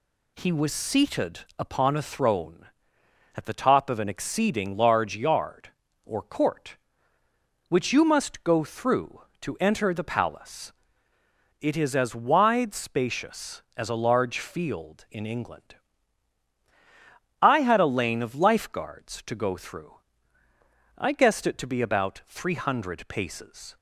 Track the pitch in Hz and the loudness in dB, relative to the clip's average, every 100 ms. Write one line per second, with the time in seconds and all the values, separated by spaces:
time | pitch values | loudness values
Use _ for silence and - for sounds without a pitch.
0 | _ _ _ - 185 160 151 - - 269 | _ _ _ -6 -2 0 -2 -4 -2 2
1 | 285 - 90 87 - - - - 131 147 | 2 0 -6 -8 -18 -10 -8 0 2 0
2 | - - 123 98 80 85 - _ _ _ | -6 0 2 2 -4 -16 -20 _ _ _
3 | _ _ _ - - - 131 139 - 113 | _ _ _ -12 -10 0 4 4 4 -4
4 | 104 98 - - 226 120 98 98 117 113 | -4 -6 -6 -2 -2 -2 -6 2 4 4
5 | 107 104 143 139 78 - - _ _ _ | 0 -4 -2 -2 -2 -12 -20 _ _ _
6 | - 107 - - 302 - - - _ _ | -8 -8 -8 0 0 0 -20 -20 _ _
7 | _ _ _ _ _ _ _ 180 - 262 | _ _ _ _ _ _ _ 0 4 4
8 | 320 294 - - - 165 147 - 254 156 | 6 4 2 -6 2 2 2 -4 -2 -2
9 | 80 - _ _ - - 190 214 208 175 | -4 -16 _ _ -10 0 0 2 -2 -2
10 | - - 87 73 - - - _ _ _ | -2 0 0 -4 -18 -18 -18 _ _ _
11 | _ _ _ _ _ _ 147 151 147 135 | _ _ _ _ _ _ -4 -2 0 0
12 | 123 117 117 165 214 240 240 - - 139 | 0 -4 2 4 6 2 -2 -8 -4 -2
13 | 127 - - - - - _ - 113 117 | -2 -4 -10 -14 -16 -16 _ -8 -4 0
14 | 117 123 127 - - 175 170 92 78 78 | 4 4 2 -6 -8 -6 -4 -6 -10 -20
15 | _ 110 107 120 110 80 _ - _ _ | _ -10 -8 -8 -10 -16 _ -20 _ _
16 | _ _ _ _ _ _ _ _ _ _ | _ _ _ _ _ _ _ _ _ _
17 | - _ _ _ 214 302 247 220 160 127 | -20 _ _ _ 4 6 4 4 4 2
18 | 120 117 117 131 190 226 - - 76 - | 0 0 -4 2 4 4 -2 -10 -10 -14
19 | - - - 107 104 90 - 85 76 - | -16 -16 -12 -4 -4 -4 -10 -14 -16 -20
20 | _ _ _ _ _ _ _ _ _ _ | _ _ _ _ _ _ _ _ _ _
21 | 262 294 254 - 165 - 127 127 113 104 | -6 4 4 4 -4 -4 -6 -2 0 0
22 | 98 - _ - 180 156 - 123 92 85 | -2 -6 _ -8 -6 -4 -4 -4 -6 -10
23 | - - 92 - 107 - - - | -8 -8 -8 -10 -18 -20 -20 -20